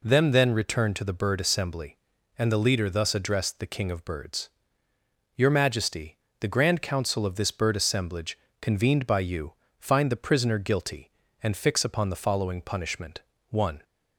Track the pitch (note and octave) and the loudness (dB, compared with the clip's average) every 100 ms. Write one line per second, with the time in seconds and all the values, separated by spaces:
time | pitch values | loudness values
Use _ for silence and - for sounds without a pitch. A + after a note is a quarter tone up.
0 | A2 C#3 D#3+ B2+ B2+ A2 G#2+ - A2 G2 | 4 4 6 4 4 2 0 0 0 0
1 | G2 F2+ G2+ F#2+ F#2+ - F2+ E2 D2 _ | -4 -2 0 0 0 -2 -2 -6 -12 _
2 | _ _ _ - A#2 A2 A2+ B2+ G#2 G2+ | _ _ _ -2 0 2 2 2 0 0
3 | G#2+ G#2+ F#2 G2+ - - F#2+ - F#2+ E2+ | 0 -2 -2 -2 -2 -8 -10 -6 -4 -4
4 | - D2+ - - - _ _ _ _ _ | -6 -10 -8 -10 -10 _ _ _ _ _
5 | _ _ _ - C3 D3 C#3 A#2 - D#2+ | _ _ _ 2 4 4 2 0 -4 -6
6 | D#2 _ _ _ G#2 B2 D#3 F3 - C3+ | -12 _ _ _ -2 2 4 2 0 -2
7 | B2+ - G#2 F#2+ G2+ - A2 G2+ - G#2 | -2 -2 -2 -2 -4 0 0 2 0 -2
8 | F2 E2+ E2 - _ _ - G#2 A#2+ D3 | -4 -6 -8 -12 _ _ -2 2 4 2
9 | B2+ G2+ F#2 E2+ D2 _ _ _ - C3+ | 2 0 0 -4 -6 _ _ _ 2 2
10 | C#3+ A#2 - D3 A#2+ G#2+ G2 G2 - D2 | 4 -2 0 2 2 0 0 -2 -2 -12
11 | - _ _ _ A2 G2+ D3 - A#2 - | -16 _ _ _ -4 0 0 0 -2 -2
12 | G2 F2 A2 G2 F#2 F2+ - G2 E2 - | -2 -2 0 0 -2 -6 -6 -6 -6 -8
13 | D#2+ - _ _ _ G#2+ G2 D2+ _ _ | -10 -14 _ _ _ -2 -2 -4 _ _
14 | _ | _